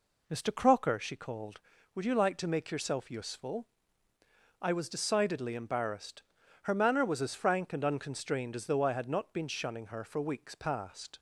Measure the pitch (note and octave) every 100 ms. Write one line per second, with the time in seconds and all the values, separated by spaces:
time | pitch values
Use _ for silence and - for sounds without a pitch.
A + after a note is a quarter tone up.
0 | _ _ _ D#3 - - B3+ C4 - A2
1 | - C3 - A2+ G#2+ G#2+ _ _ _ -
2 | G3+ B3 G3 F3 F3 D#3+ - D3+ - C#3
3 | - A2+ - - B2+ G#3 - _ _ _
4 | _ _ _ _ _ _ F3+ F3 D#3 -
5 | - G#3+ G#3 D#3 A#2+ A#2 A2+ A#2+ A2+ G#2
6 | - - _ _ _ - - G3+ A3 C4+
7 | B3 C#3 C3+ - G3 F#3 F3+ D#3 D3 C#3+
8 | - C3 - C#3 B2 A#2 - C#3+ C#3 B2
9 | B2 E3+ - F3 D#3 - C3 A2+ G#2+ A2+
10 | A2 D3+ D3 C#3 - - D#3+ B2+ F#2+ -
11 | - -